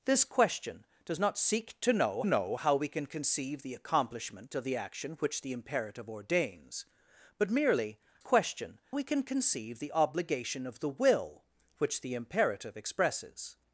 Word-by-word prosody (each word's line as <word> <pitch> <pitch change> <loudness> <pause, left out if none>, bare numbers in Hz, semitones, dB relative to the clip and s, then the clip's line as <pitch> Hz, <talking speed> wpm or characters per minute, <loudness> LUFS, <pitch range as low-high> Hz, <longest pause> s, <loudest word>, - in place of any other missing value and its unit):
This 265 0 +7
question - - +1 0.2
does 165 -1 -4
not 205 0 +2
seek 220 +1 +1
to 250 - +5
know 215 - +1
know 195 - +2
how 150 -2 +3
we 145 +1 -1
can 150 0 -4
conceive 145 -1 -1
the 130 - -8
accomplishment 115 -3 -2
of 130 - -3
the 130 -1 -1
action - - -6
which 150 - -1
the 135 - -6
imperative 115 -2 -5
ordains, 110 - -2 0.5
but 210 -1 +2
merely 220 - +2 0.2
question - - +1
we 280 +1 -2
can 280 0 0
conceive 250 - 0
the 145 - -8
obligation 155 -5 0
of 125 -1 -10
the 150 - -2
will 260 - +2 0.3
which 435 - 0
the 125 -1 -6
imperative 120 -1 0
expresses. - - -2
145 Hz, 155 wpm, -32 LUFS, -, 0.5 s, This